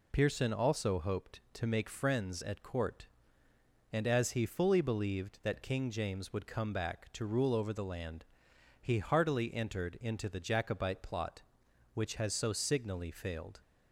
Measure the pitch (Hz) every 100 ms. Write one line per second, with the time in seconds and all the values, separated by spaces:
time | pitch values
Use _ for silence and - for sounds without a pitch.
0 | _ - 143 - 120 104 127 156 110 92
1 | 92 95 - - _ - 117 110 104 -
2 | 139 131 92 87 - 101 - 131 98 -
3 | - _ _ _ _ _ _ _ _ 110
4 | 110 120 120 123 113 - 185 185 135 107
5 | 104 98 95 - 110 - - 131 131 107
6 | 104 95 92 104 - - 107 98 85 90
7 | - - 107 113 135 117 107 104 95 87
8 | 82 82 - - _ - - - - 117
9 | - 151 160 131 117 117 110 98 87 -
10 | 117 110 107 92 90 110 - 95 95 95
11 | - 90 82 - - _ _ _ _ -
12 | 110 - 107 - 117 104 - 143 113 90
13 | 85 - 98 82 90 101 _ _ _